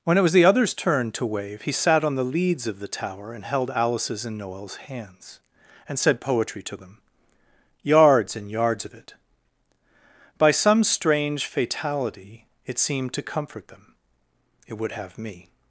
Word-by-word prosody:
When 170 +2 +3
it - - +6
was 175 -2 +3
the 180 -2 +8
others' 210 +3 +5
turn 135 -10 -1
to 125 - -4
wave, 105 -1 -7
he - - -4
sat 160 +3 +3
on 150 -3 -1
the 130 - -1
leads 165 +1 -2
of 105 -4 -6
the 100 - -9
tower 100 +5 -9
and 105 -4 -14
held 135 -2 -2
Alice's 115 -2 -2
and 110 -2 -8
Noel's 95 -1 -11
hands, 110 -9 -14 0.5
and - - -4
said - - +3
poetry 115 -6 -3
to - - -8
them 95 +2 -20 0.9
yards 145 -9 +6
and 105 -2 -11
yards 115 -1 -1
of - - -14
it. - - -20 1.2
By 155 -1 +6
some 210 +8 +4
strange 150 -7 +1
fatality 115 -6 -5 0.2
it 125 -1 -6
seemed 130 -3 -1
to 145 - -3
comfort 145 -10 -8
them. - - -25 0.7
It - - -10
would 110 0 -6
have 100 -5 -11
me. 95 -5 -13
120 Hz, 170 wpm, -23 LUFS, 105-150 Hz, 1.2 s, the